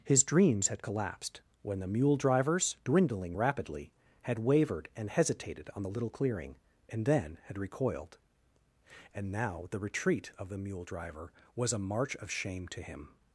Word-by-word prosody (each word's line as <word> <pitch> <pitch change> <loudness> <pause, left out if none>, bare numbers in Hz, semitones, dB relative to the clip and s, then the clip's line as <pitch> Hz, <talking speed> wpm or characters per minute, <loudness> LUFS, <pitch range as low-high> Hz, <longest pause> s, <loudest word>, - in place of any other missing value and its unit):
His 135 -3 +9
dreams 140 - +6
had - - -8
collapsed 105 -2 -5 0.2
when 100 -2 -4
the 95 - -7
mule 135 +8 +4
drivers, 135 +6 +3
dwindling 105 - +3
rapidly, 110 - -2 0.3
had 120 -2 -2
wavered 140 +6 +3
and 110 -3 -6
hesitated 155 +4 0
on 100 - -6
the 95 - -4
little 115 +3 -4
clearing, 105 - -3 0.3
and 110 -1 -4
then 85 - +2
had - - -12
recoiled. 95 -2 -4 1.0
And 100 -1 -6
now 100 -6 -4
the 110 - -5
retreat 145 - -1
of 100 -2 -10
the 100 - -8
mule 95 -2 -8
driver 85 -1 -10 0.2
was 120 0 +2
a 120 - -2
march 105 +8 -2
of - - -13
shame 90 -3 -4
to - - -10
him. - - -14
105 Hz, 165 wpm, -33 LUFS, 95-135 Hz, 1.0 s, His